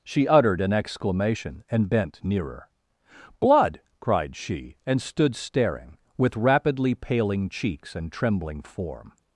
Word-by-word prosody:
She 140 -2 +1
uttered 115 - +6
an 95 +1 +1
exclamation 105 0 -2
and 110 -4 +1
bent 110 -2 -1
nearer. 95 -2 -4 0.7
"Blood!" - - +5 0.2
cried - - -1
she, 65 0 -8
and 130 0 +1
stood 145 -1 0
staring, - - -3 0.2
with 125 0 +2
rapidly 130 +1 +3
paling 100 -7 -1
cheeks - - -6
and 80 -1 -7
trembling 80 - -3
form. - - -10
110 Hz, 130 wpm, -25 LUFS, 95-130 Hz, 0.7 s, uttered